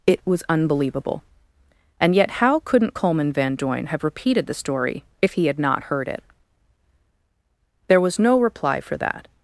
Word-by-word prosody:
It 185 - +4
was 180 -2 0
unbelievable. 145 -4 -1 0.8
And 175 +2 +4
yet 200 -1 +4
how 260 +6 +3
couldn't 250 -7 +1
Coleman 160 -5 0
Van 135 -1 -1
Duyn 135 -1 -4
have 155 -1 -5
repeated 230 - 0
the - - -6
story 135 0 -4 0.2
if 195 0 +3
he 170 -4 +1
had 145 +1 -2
not 140 -2 0
heard 140 -3 -4
it? - - -7 1.6
There 185 -1 +7
was 180 +2 0
no 245 +3 +5
reply 235 -2 0
for - - -7
that. - - -5
165 Hz, 165 wpm, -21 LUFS, 140-200 Hz, 1.6 s, There